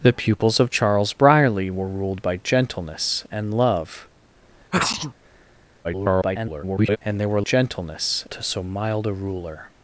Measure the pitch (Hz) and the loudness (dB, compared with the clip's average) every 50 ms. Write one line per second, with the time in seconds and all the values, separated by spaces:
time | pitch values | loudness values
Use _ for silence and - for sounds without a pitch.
0 | - 127 120 - - 117 107 - 110 113 110 - 127 123 - - - 104 104 101 | 6 4 4 4 2 0 2 4 2 2 4 4 2 2 2 0 2 4 4 2
1 | 104 104 - - 139 139 147 151 143 127 107 98 95 92 92 95 95 95 95 98 | 2 0 2 4 6 6 8 8 6 4 2 0 -2 -2 -2 -4 -4 -4 -4 -4
2 | 98 95 95 95 - 92 90 92 _ - 127 127 131 120 - 98 87 78 78 - | -2 -4 -4 -2 -2 -4 -4 -4 _ 2 2 2 2 2 -4 -8 -8 -8 -8 -6
3 | - - - - - - - 107 107 104 107 113 123 123 101 85 80 - - - | -4 -4 -4 -6 -8 -8 -8 -6 -4 -2 0 2 2 2 2 0 -4 -8 -14 -20
4 | - - _ _ _ _ _ _ _ _ _ _ - _ - 175 - - - - | -20 -20 _ _ _ _ _ _ _ _ _ _ -12 _ -2 -2 -2 -2 -4 -6
5 | 156 143 - _ _ _ _ _ _ _ _ _ _ _ _ _ _ 85 87 95 | -8 -10 -12 _ _ _ _ _ _ _ _ _ _ _ _ _ _ -6 -4 -2
6 | 98 98 92 92 - 95 95 101 113 113 78 73 78 92 95 95 107 98 104 - | 0 2 2 2 2 0 -2 -2 -6 -6 -8 -8 -6 -4 0 0 2 2 2 0
7 | - 107 104 101 104 104 104 104 101 - - 127 127 120 - - 87 78 80 - | -2 -4 -2 0 0 0 0 0 0 2 2 2 2 0 -2 -8 -8 -8 -8 -6
8 | - - - - - - - - - - - 104 90 92 95 101 107 110 110 107 | -6 -4 -4 -6 -8 -10 -14 -10 -8 -6 -6 -6 -6 -6 -4 -4 -2 -2 -2 -2
9 | 107 107 98 95 98 98 95 90 87 82 78 82 - - _ _ | -2 -2 -4 -4 -4 -6 -6 -6 -8 -10 -12 -12 -16 -20 _ _